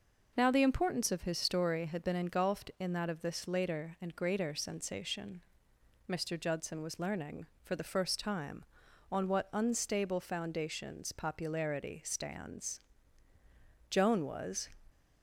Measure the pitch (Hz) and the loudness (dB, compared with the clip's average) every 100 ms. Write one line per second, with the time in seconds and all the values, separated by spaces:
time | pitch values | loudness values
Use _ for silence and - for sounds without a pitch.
0 | _ _ _ - 254 262 269 - 359 247 | _ _ _ 4 6 8 6 6 2 2
1 | - 180 - 170 - 180 175 165 165 170 | 0 0 0 0 2 4 4 2 0 -2
2 | 180 180 175 180 185 202 - - 185 175 | 0 0 2 2 2 2 -6 -6 -2 0
3 | 170 160 170 170 - 180 180 156 165 165 | 0 -2 -2 -2 -2 0 2 0 -4 -8
4 | 175 - 175 196 160 151 - 160 - 196 | -8 -2 0 2 0 -2 -6 -6 -6 -6
5 | 180 - 202 185 - - _ _ - _ | -6 -6 -6 -12 -16 -20 _ _ -20 _
6 | - 175 - 165 170 160 - 156 156 - | -6 -4 -2 -2 0 0 -2 -6 -6 -4
7 | 175 208 147 143 160 _ - 170 160 190 | -2 -2 -4 -8 -12 _ -6 -6 0 0
8 | 175 - 208 196 143 - - - - - | 2 0 -2 -2 -4 -8 -14 -20 -20 -20
9 | - 190 190 190 - 208 226 233 - 208 | -2 0 4 2 2 0 2 2 0 0
10 | 196 180 - 175 165 165 156 - - - | 2 0 0 -2 -2 -2 -2 -4 -8 -8
11 | - - 160 - 160 160 156 143 - - | -8 -4 -4 -4 -2 0 0 -2 -4 -8
12 | - - 147 - - - - - _ - | -6 -4 -4 -8 -10 -8 -8 -8 _ -20
13 | - - - - - - - - - 196 | -20 -20 -20 -20 -20 -20 -20 -20 0 4
14 | 202 220 135 - 180 190 - - - _ | 6 4 2 -4 -6 -6 -8 -14 -20 _
15 | _ _ | _ _